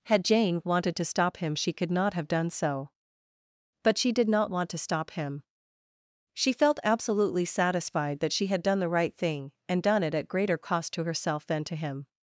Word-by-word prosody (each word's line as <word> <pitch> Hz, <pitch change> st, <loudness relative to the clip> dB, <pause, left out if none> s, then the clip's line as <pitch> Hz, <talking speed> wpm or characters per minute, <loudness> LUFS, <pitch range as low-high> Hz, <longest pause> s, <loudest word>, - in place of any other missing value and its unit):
Had 210 Hz, -5 st, +3 dB
Jane 205 Hz, -6 st, +4 dB
wanted 175 Hz, -1 st, +1 dB
to 175 Hz, -, -2 dB
stop 175 Hz, +2 st, +1 dB
him 160 Hz, -4 st, -3 dB
she 170 Hz, +3 st, 0 dB
could 180 Hz, +2 st, -3 dB
not 190 Hz, +3 st, +1 dB
have 170 Hz, -4 st, -4 dB
done 165 Hz, 0 st, 0 dB
so. 145 Hz, -5 st, -2 dB, 0.9 s
But 220 Hz, -1 st, +4 dB
she 250 Hz, -, +3 dB
did 240 Hz, -1 st, +2 dB
not 215 Hz, -1 st, +3 dB
want 180 Hz, -1 st, -2 dB
to 170 Hz, -, -6 dB
stop 160 Hz, 0 st, -2 dB
him. 145 Hz, -3 st, -6 dB, 0.9 s
She 265 Hz, -, +2 dB
felt 295 Hz, +4 st, +4 dB
absolutely 210 Hz, -4 st, +2 dB
satisfied 175 Hz, -5 st, 0 dB
that 160 Hz, -1 st, -1 dB
she 200 Hz, +5 st, +1 dB
had 190 Hz, -3 st, -1 dB
done 195 Hz, 0 st, +2 dB
the 175 Hz, -2 st, 0 dB
right 170 Hz, -1 st, +1 dB
thing, 145 Hz, -5 st, -3 dB, 0.2 s
and 180 Hz, 0 st, 0 dB
done 210 Hz, -1 st, +4 dB
it 160 Hz, 0 st, -1 dB
at 150 Hz, -, -2 dB
greater 185 Hz, -2 st, 0 dB
cost 165 Hz, 0 st, -3 dB
to 165 Hz, -, -2 dB
herself 160 Hz, -2 st, -2 dB
than 155 Hz, -2 st, -2 dB
to 165 Hz, -, -6 dB
him. 145 Hz, -3 st, -7 dB
175 Hz, 205 wpm, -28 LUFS, 160-200 Hz, 0.9 s, Jane